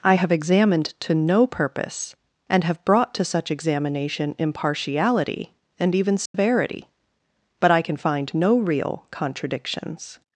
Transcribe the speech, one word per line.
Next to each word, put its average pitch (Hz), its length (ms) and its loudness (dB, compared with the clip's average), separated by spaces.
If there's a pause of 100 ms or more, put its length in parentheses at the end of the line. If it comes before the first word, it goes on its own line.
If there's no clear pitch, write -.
I 190 120 6
have 175 180 2
examined 175 680 2
to - 140 -2
no 175 320 4
purpose - 720 -6 (320)
and 185 160 2
have 165 220 -2
brought 220 300 2
to 190 80 -2
such - 260 -4
examination 143 880 -2
impartiality 156 1120 -2 (260)
and 180 160 2
even 196 220 2
severity, 202 720 -2 (720)
but 175 100 4
I 165 120 6
can 160 160 -4
find 143 400 -2
no 190 240 4
real 165 500 -2
contradictions. - 1120 -8 (160)